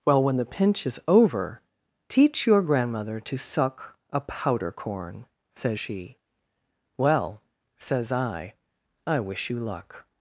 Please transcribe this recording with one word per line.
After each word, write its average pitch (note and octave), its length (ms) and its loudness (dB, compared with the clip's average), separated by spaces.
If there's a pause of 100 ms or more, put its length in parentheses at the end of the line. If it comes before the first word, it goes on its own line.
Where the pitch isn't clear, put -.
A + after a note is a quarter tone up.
Well, C#3 180 4
when C3+ 140 2
the B2 80 0
pinch G3 400 0
is B2+ 220 -4
over D#3 540 4 (460)
'Teach - 380 4
your G#3 160 6
Grandmother A#2 600 0
to - 160 -6
suck - 600 -4 (140)
A C#3+ 100 -2
powder A#2 500 -2
corn,' G2 540 -8 (300)
says A2 240 -4
she F#2+ 420 -10 (800)
Well, B2 440 0 (360)
says A#2+ 340 -4
I, A2+ 440 -4 (500)
I D#3 140 0
wish G2 300 -6
you A#2+ 100 -4
luck. G#2+ 480 -10 (140)